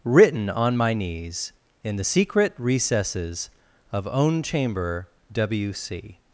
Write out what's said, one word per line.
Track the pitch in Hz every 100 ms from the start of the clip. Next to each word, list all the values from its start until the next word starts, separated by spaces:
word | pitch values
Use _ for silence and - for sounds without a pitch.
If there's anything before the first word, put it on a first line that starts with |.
"Written | 120 139 202 113 101
on | 104 120 123
my | 117
knees | 110 90 82 82 82 - _ _ _
in | 110
the | 101
secret | 95 175 202 208 208 -
recesses | 123 131 - 113 98 92 85 85 - _ _ _ _
of | 101 98
own | 135 151 165
chamber | 151 156 127 95 87 87 92 _ _
W. | 107 107 107 101
C." | 98 - 87 101 - _